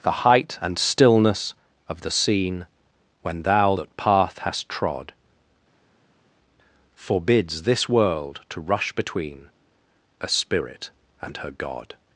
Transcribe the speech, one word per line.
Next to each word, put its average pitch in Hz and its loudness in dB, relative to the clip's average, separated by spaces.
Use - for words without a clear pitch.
The - -2
height 127 4
and 87 -4
stillness 110 4
of 85 -10
the 82 -8
scene, 92 -2
When 85 -6
thou 98 4
that 90 -6
path 95 2
hast - -4
trod, 71 -6
Forbids 87 0
this 120 0
world 85 0
to - -10
rush 92 -2
between 71 -6
A - -8
spirit - -4
and 71 -12
her 73 -10
God. 65 -12